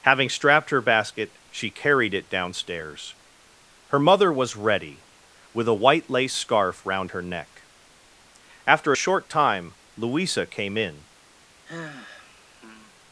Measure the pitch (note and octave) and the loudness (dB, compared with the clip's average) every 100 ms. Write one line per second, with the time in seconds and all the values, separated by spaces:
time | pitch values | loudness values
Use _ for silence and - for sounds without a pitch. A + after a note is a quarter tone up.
0 | C3+ C3+ B2+ - C#3+ D3+ D3+ C#3 A#2 A2 | 4 2 0 0 4 4 2 -2 2 2
1 | G#2+ - G#2+ - _ - G#2+ - D3 C#3 | 0 -6 -8 -10 _ -10 -10 -4 0 2
2 | A2 F#2+ - F#2+ F2+ F2 - E2+ D#2 D2 | 0 -2 -4 -6 -4 -8 -10 -10 -10 -14
3 | - - _ _ _ _ _ - _ C#3+ | -18 -20 _ _ _ _ _ -20 _ 2
4 | D3+ G3 G3 C#3 B2 G#2+ G#2+ G2 D#2+ C#2+ | 4 6 4 2 -4 -2 0 0 -2 -18
5 | - _ _ - - A3 D#3+ D3 F3 E3 | -20 _ _ -20 -10 -4 0 4 4 2
6 | - B2+ C3 - - A2 F#2 F2 F#2+ F#2+ | 0 -2 -2 -6 0 0 0 -2 -6 -4
7 | F#2 F#2+ F2+ F2 - - - _ _ _ | -4 -8 -8 -10 -10 -20 -20 _ _ _
8 | _ _ _ - - - - D#3 D3+ C3 | _ _ _ -20 -20 -4 2 4 4 0
9 | - F#3 - D#3 C#3 G2 E2+ - _ - | 0 -2 -2 0 2 0 -6 -18 _ -8
10 | A#2 D3 F#3 G#2+ E2+ - G2+ G#2 G2 D2 | -4 -2 -2 -4 -4 -6 -6 -4 -6 -8
11 | - _ _ _ _ _ - E3 D#3 C#3 | -20 _ _ _ _ _ -16 -14 -14 -16
12 | G#2+ - - - - _ A2+ A2 G#2+ _ | -20 -20 -20 -20 -20 _ -20 -20 -20 _
13 | - | -20